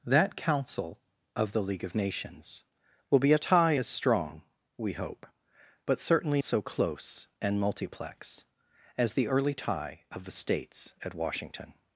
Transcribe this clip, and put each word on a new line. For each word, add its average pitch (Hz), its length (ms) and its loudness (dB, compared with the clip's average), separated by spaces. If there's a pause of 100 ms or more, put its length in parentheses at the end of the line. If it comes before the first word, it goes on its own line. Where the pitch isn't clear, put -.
That 147 300 4
council 131 640 -2 (360)
of 110 160 0
the 110 100 0
League 95 220 -2
of 92 100 -8
Nations 95 680 -4 (480)
will 139 80 6
be 139 140 6
a 151 40 8
tie 165 400 4
as 131 140 0
strong, 80 540 0 (340)
we 107 160 -2
hope, - 340 -8 (600)
but 131 120 2
certainly 151 440 2
so 110 200 0
close - 640 -2 (160)
and 101 180 2
multiplex - 840 -6 (520)
as 120 160 2
the 123 160 2
early 139 240 0
tie 78 480 -4 (100)
of 92 140 -10
the 92 60 -8
States - 720 -4
at - 100 -8
Washington. - 600 -6 (200)